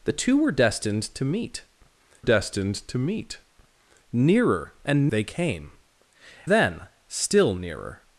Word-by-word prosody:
The - - -1
two 270 +4 +2
were 305 -4 +3
destined 110 - +1
to 110 +5 -5
meet 135 - -5 0.5
destined 100 0 +1
to 105 +5 -6
meet. 180 +12 -5 0.7
Nearer 170 - +3
and 145 0 +3
they 110 -7 +1
came. 105 - -5 0.7
Then - - +2 0.2
still 200 - +3
nearer. 90 -4 -11
125 Hz, 115 wpm, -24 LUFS, -, 0.7 s, were